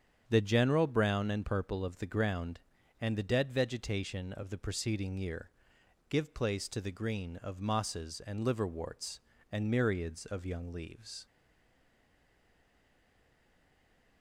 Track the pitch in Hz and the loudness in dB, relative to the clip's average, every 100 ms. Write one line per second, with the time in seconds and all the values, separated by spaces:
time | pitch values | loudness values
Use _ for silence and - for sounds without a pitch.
0 | _ _ _ 113 101 117 127 151 160 117 | _ _ _ 4 6 6 6 4 4 4
1 | 104 101 104 104 101 101 - 95 92 90 | 6 4 2 0 0 0 0 -2 -2 -4
2 | 90 104 107 90 85 85 _ _ _ _ | -2 2 2 2 -4 -8 _ _ _ _
3 | 113 107 98 123 135 127 123 120 - 98 | 0 0 2 2 2 0 0 -2 -2 -2
4 | 92 98 92 98 95 101 - - 117 104 | -2 -6 -6 -8 -8 -6 -4 -2 -2 0
5 | 95 95 92 80 - _ _ _ _ _ | -2 -2 -2 -4 -10 _ _ _ _ _
6 | _ 147 151 - 113 101 - 117 98 87 | _ 0 0 -2 0 0 -2 -4 -4 -4
7 | 113 107 87 85 98 92 104 107 107 87 | -2 -2 -4 -6 -8 -4 0 0 0 -6
8 | 80 80 - 104 117 113 98 80 82 - | -8 -10 -6 -2 0 2 -2 -2 -6 -8
9 | - - _ _ _ 107 107 123 120 92 | -10 -12 _ _ _ -2 2 4 4 2
10 | 85 80 - 98 92 87 87 87 80 - | -2 -6 -8 -6 -4 -4 -4 -8 -8 -12
11 | - - - _ _ _ _ _ _ _ | -14 -14 -16 _ _ _ _ _ _ _
12 | _ _ _ _ _ _ _ _ _ _ | _ _ _ _ _ _ _ _ _ _
13 | _ _ _ _ _ _ _ _ _ _ | _ _ _ _ _ _ _ _ _ _
14 | _ _ | _ _